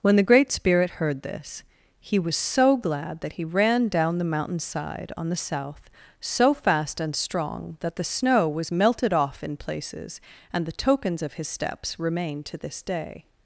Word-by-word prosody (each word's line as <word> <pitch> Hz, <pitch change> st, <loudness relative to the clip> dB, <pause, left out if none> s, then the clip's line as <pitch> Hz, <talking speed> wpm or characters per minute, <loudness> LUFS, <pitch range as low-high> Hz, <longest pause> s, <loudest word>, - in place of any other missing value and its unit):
When 200 Hz, 0 st, +6 dB
the 200 Hz, -, +7 dB
Great 250 Hz, +7 st, +7 dB
Spirit 180 Hz, -1 st, +3 dB
heard 150 Hz, -5 st, -2 dB
this, -, -, -10 dB, 0.4 s
he 210 Hz, -, -1 dB
was 170 Hz, -4 st, 0 dB
so 265 Hz, +1 st, +5 dB
glad 160 Hz, -, -4 dB
that -, -, -6 dB
he 170 Hz, -, -6 dB
ran 220 Hz, +8 st, +3 dB
down 165 Hz, -3 st, +1 dB
the 175 Hz, -, -1 dB
mountain 165 Hz, +1 st, -2 dB
side 150 Hz, -1 st, -6 dB
on 165 Hz, -1 st, -5 dB
the 175 Hz, -, -1 dB
south 145 Hz, -4 st, -6 dB, 0.3 s
so 255 Hz, +3 st, +4 dB
fast 155 Hz, -, 0 dB
and 155 Hz, -2 st, -3 dB
strong 160 Hz, 0 st, -4 dB
that 170 Hz, -1 st, -4 dB
the 180 Hz, -, -4 dB
snow 245 Hz, +1 st, +3 dB
was 160 Hz, +2 st, -4 dB
melted 220 Hz, +5 st, +3 dB
off 140 Hz, -5 st, 0 dB
in 145 Hz, -, -6 dB
places, 75 Hz, -, -8 dB, 0.3 s
and 175 Hz, -1 st, -1 dB
the 165 Hz, -, -6 dB
tokens 195 Hz, -, 0 dB
of 150 Hz, -3 st, -5 dB
his 160 Hz, -3 st, -6 dB
steps -, -, -5 dB
remain 165 Hz, -3 st, -3 dB
to -, -, -9 dB
this -, -, -9 dB
day. -, -, -7 dB
170 Hz, 185 wpm, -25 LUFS, 155-200 Hz, 0.4 s, the